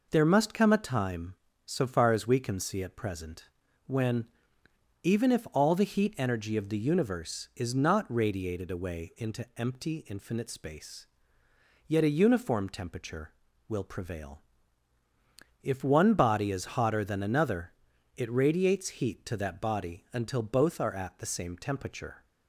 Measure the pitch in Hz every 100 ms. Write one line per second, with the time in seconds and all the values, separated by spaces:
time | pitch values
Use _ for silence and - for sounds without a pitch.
0 | _ 156 156 202 214 - 220 214 - 120
1 | 95 87 87 - _ _ - - 131 131
2 | 117 113 101 127 127 95 - 98 92 -
3 | 104 82 80 80 - _ _ _ - 135
4 | 127 120 113 _ _ _ _ _ _ _
5 | 165 202 254 240 - 135 143 175 202 -
6 | 208 175 127 117 107 107 98 107 120 180
7 | 117 87 80 - - - 120 131 147 208
8 | - 117 107 98 90 87 90 90 92 85
9 | 82 - 110 107 113 - 117 127 165 160
10 | - 101 - 117 117 - 78 78 - -
11 | - _ _ _ _ _ _ _ _ 156
12 | 156 147 208 247 - 110 98 - 90 90
13 | - 80 78 _ _ _ _ 107 92 -
14 | 87 82 71 - _ _ _ _ _ _
15 | _ _ _ - - _ 139 131 135 143
16 | 208 185 123 107 101 95 - - 113 107
17 | 101 98 101 131 151 90 87 _ _ _
18 | _ - 117 120 139 170 185 196 - -
19 | 127 87 - 101 95 90 110 107 90 85
20 | _ 123 113 127 107 131 160 - 117 95
21 | 92 _ 90 - 90 87 - 139 - -
22 | - - _ _